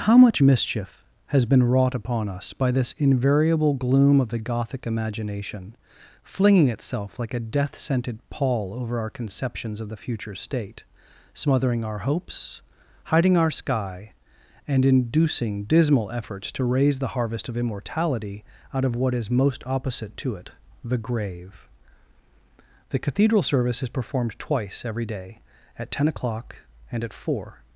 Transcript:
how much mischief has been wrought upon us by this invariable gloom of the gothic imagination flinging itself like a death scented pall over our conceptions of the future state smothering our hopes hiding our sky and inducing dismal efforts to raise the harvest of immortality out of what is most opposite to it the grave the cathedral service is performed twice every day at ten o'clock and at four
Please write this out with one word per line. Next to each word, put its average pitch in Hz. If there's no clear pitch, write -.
how 226
much 247
mischief 135
has 131
been 123
wrought 127
upon 113
us 92
by 127
this 123
invariable 147
gloom 135
of 120
the 120
gothic 120
imagination 107
flinging 190
itself 107
like 120
a 120
death 139
scented 123
pall 113
over 117
our 110
conceptions 110
of 107
the 107
future 104
state -
smothering 123
our 107
hopes -
hiding 175
our 165
sky 104
and 135
inducing 123
dismal 143
efforts 104
to 131
raise 131
the 131
harvest 117
of 113
immortality 113
out 131
of 120
what 123
is 113
most 127
opposite 131
to 123
it -
the 117
grave 98
the 135
cathedral 208
service 123
is 127
performed 123
twice 110
every 113
day 98
at 120
ten 147
o'clock 120
and 117
at 110
four 98